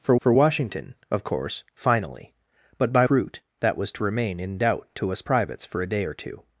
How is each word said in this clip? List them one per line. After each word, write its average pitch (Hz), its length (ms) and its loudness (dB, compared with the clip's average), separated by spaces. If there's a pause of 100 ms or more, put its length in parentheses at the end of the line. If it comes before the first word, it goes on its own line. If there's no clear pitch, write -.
For 127 160 4
for 120 140 4
Washington, 127 600 2 (160)
of 104 140 0
course, - 400 -6 (100)
finally; 101 600 -2 (420)
but 123 160 0
by 127 160 6
route? 131 320 2 (200)
That 110 160 0
was 95 160 -4
to - 100 -6
remain 104 360 -2
in 92 200 -8
doubt 113 360 2
to 95 160 -4
us 92 120 -6
privates 110 440 -2
for - 160 -6
a 92 80 -4
day 104 160 -2
or 76 80 -6
two. - 300 -14 (180)